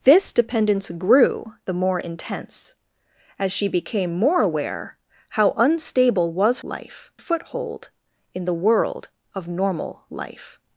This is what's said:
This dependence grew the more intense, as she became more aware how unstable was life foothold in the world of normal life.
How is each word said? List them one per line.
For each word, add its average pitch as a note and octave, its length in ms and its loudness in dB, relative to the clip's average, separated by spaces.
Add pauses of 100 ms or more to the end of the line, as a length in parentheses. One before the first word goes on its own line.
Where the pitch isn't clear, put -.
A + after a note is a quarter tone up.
This E4 300 6
dependence G#3+ 560 0
grew G3 640 2 (120)
the F3+ 80 -4
more F#3 260 0
intense, - 720 -10 (640)
as G3 140 -2
she - 160 -2
became F3 500 -2
more D4 240 2
aware C#3+ 560 -4 (320)
how G#3 280 2
unstable A#3+ 760 2
was G3+ 300 0
life - 520 -12
foothold - 760 -6 (460)
in F3+ 100 -6
the F3 80 0
world E3+ 560 0 (240)
of E3+ 140 -6
normal F3 640 -4
life. - 480 -12 (160)